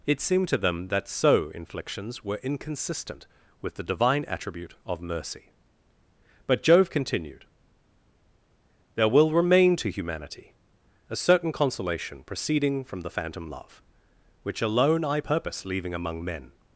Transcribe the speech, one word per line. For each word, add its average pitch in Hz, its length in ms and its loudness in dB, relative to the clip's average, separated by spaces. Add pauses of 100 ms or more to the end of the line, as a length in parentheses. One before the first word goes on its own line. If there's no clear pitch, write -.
It 147 140 2
seemed 185 300 2
to 131 80 2
them 90 300 0
that 98 200 -2
so 101 460 4
inflictions 90 680 -10
were 104 180 -4
inconsistent - 840 -6 (340)
with 92 140 -6
the - 80 -8
divine 120 420 0
attribute 85 500 -8 (100)
of 87 160 -4
mercy. 85 520 -8 (920)
But 127 160 0
Jove 175 260 6
continued:" 85 560 -4 (1500)
There 113 120 4
will 151 240 6
remain 180 440 6
to 107 160 -2
humanity" 82 640 -8 (520)
a 113 80 -6
certain 170 380 4
consolation 87 720 -2
proceeding 139 600 -2
from 95 160 -8
the 85 80 -6
Phantom 80 400 -6
Love, - 320 -14 (600)
which 104 200 -4
alone 135 420 2
I 147 160 0
purpose - 480 -4
leaving 92 300 -4
among 85 280 -4
men. 78 280 -8 (240)